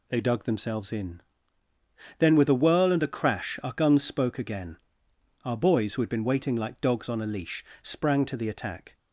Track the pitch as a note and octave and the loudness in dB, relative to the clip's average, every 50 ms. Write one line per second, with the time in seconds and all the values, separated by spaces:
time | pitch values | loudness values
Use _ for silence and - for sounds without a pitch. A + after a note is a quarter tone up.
0 | _ _ B2 A#2+ G#2 B2 A#2+ A#2+ - - A2+ G#2 - A#2 A2 G#2+ G2+ - A#2 G#2+ | _ _ -4 -2 0 0 -2 0 0 -4 -4 -2 -4 -6 -6 -6 -6 -6 -8 -6
1 | G2 F2+ E2+ F2 _ _ _ _ _ _ _ _ _ _ _ _ _ _ _ _ | -6 -8 -10 -14 _ _ _ _ _ _ _ _ _ _ _ _ _ _ _ _
2 | - - - _ E3+ D#3+ D#3 D3 C#3+ C#3 C#3 B2+ C#3+ D#3+ E3 F3+ F#3 F#3 F3+ E3 | -20 -20 -2 _ 4 6 6 6 6 6 4 4 4 4 6 6 4 4 4 2
3 | D#3 D3 - - - C#3 G#2+ - - - - - - C3 - - D#3+ D3+ D3 C#3+ | 0 -2 -4 -2 0 0 0 0 -6 -10 -10 -8 -8 -10 -2 0 4 4 4 4
4 | - - - - C3 B2 - - A2+ - G#2+ G2 F2+ E2+ D#2+ _ _ _ _ _ | 2 -2 -2 -2 -2 -2 -2 -6 -8 -6 -8 -8 -8 -10 -12 _ _ _ _ _
5 | _ _ _ _ _ _ _ _ _ B2+ A#2 A2+ A2+ F#3 F3 B2+ G#2+ G#2 - - | _ _ _ _ _ _ _ _ _ -8 -4 0 2 2 4 2 0 -2 -2 -4
6 | A#2 G2+ A#2+ A2+ G#2+ B2 C3+ C3+ C3+ C#3+ B2 A#2 A2 A2+ - _ - B2+ B2 A2+ | -4 -2 -2 -2 0 0 0 0 0 -2 -2 -2 -4 -6 -6 _ 0 0 0 -2
7 | - - A#2 A2+ A2 G#2+ G#2 G2 E2+ - - - - - - - _ - - - | -4 -6 -6 -4 -4 -4 -6 -6 -8 -8 -12 -12 -14 -18 -20 -16 _ -12 -8 -2
8 | - D3+ C#3+ C#3 C#3 - - A2+ A2+ A2 G#2 - - G#2+ F2 - _ - _ _ | 0 2 2 2 0 -2 -4 -4 -4 -4 -4 -6 -8 -8 -8 -10 _ -20 _ _
9 | _ _ | _ _